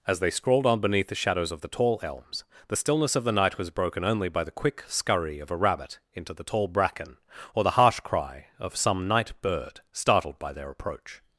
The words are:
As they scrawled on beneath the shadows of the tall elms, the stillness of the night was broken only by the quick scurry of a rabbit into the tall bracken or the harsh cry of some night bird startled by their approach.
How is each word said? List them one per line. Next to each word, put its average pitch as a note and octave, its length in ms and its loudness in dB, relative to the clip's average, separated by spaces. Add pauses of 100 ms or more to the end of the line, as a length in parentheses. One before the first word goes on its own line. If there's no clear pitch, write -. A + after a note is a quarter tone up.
As F#2+ 120 0
they F2 120 2
scrawled C3 340 2
on A#2 140 4
beneath G2+ 300 2
the G#2 60 -8
shadows F2 360 0
of E2 100 -10
the E2 60 -12
tall A#2+ 340 0
elms, C2+ 420 -10 (260)
the G#2 60 -2
stillness D3+ 420 0
of B2 80 0
the A#2 80 2
night G2 260 4
was F2+ 120 -4
broken F2 340 -2
only G2+ 260 0
by E2 140 0
the D#2 60 -6
quick - 380 -4
scurry D#2+ 520 -2
of D2 100 -14
a F2 60 -2
rabbit F2 420 0 (160)
into F2 180 -12
the F#2+ 120 -12
tall G#2 240 0
bracken F2+ 500 0 (360)
or G#2+ 100 2
the F#2+ 80 4
harsh B2 280 6
cry C#2+ 460 -4 (120)
of - 180 -6
some F#2 320 0
night A2+ 240 0 (100)
bird F2 400 -4 (100)
startled F#2 460 2
by D2 160 -8
their C#2+ 160 -10
approach. - 520 -10 (160)